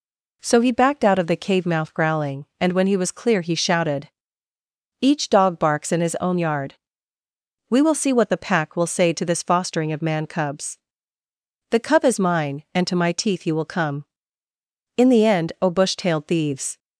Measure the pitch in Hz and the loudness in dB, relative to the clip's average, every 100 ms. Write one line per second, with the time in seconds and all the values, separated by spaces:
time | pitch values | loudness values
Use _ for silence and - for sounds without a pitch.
0 | _ _ _ _ - 233 247 240 254 294 | _ _ _ _ 0 2 2 2 2 4
1 | 214 190 170 170 - 185 175 160 156 - | 2 2 0 -4 0 0 0 -4 -4 -2
2 | 160 156 147 139 147 _ 180 180 190 196 | -2 0 -4 -8 -14 _ 0 2 2 0
3 | 180 - 240 208 170 165 - 170 160 143 | -2 -4 0 0 0 -4 0 0 -2 -4
4 | 147 _ _ _ _ _ _ _ _ _ | -8 _ _ _ _ _ _ _ _ _
5 | 262 294 - 208 190 170 160 147 - 165 | 0 2 2 4 4 2 -2 0 -2 -2
6 | 170 - 180 180 165 147 139 - _ _ | -2 -2 -2 -2 -2 -4 -8 -14 _ _
7 | _ _ _ _ _ _ _ 240 311 302 | _ _ _ _ _ _ _ 2 2 2
8 | 277 247 208 180 - 175 156 - 170 - | 0 0 0 -2 -2 -2 -2 -4 -4 0
9 | 175 160 175 170 - 180 185 170 156 156 | 0 0 -2 -4 0 -2 0 -4 -4 -4
10 | 160 156 160 - 147 143 - - _ _ | -4 -4 -6 -6 -6 -6 -12 -14 _ _
11 | _ _ _ _ _ _ _ 233 - 311 | _ _ _ _ _ _ _ -4 2 2
12 | 285 220 185 170 147 139 _ 185 180 180 | 2 2 0 0 -2 -6 _ -4 -2 0
13 | 170 170 220 185 170 156 156 185 156 143 | 0 0 -2 -2 -2 -4 -4 -4 -4 -4
14 | - _ _ _ _ _ _ _ _ - | -10 _ _ _ _ _ _ _ _ 2
15 | 254 233 220 185 165 - 185 170 190 - | 4 6 4 2 -2 -2 -2 2 0 0
16 | 180 156 - 170 151 135 - - _ | -2 -2 0 -2 -2 -4 -8 -10 _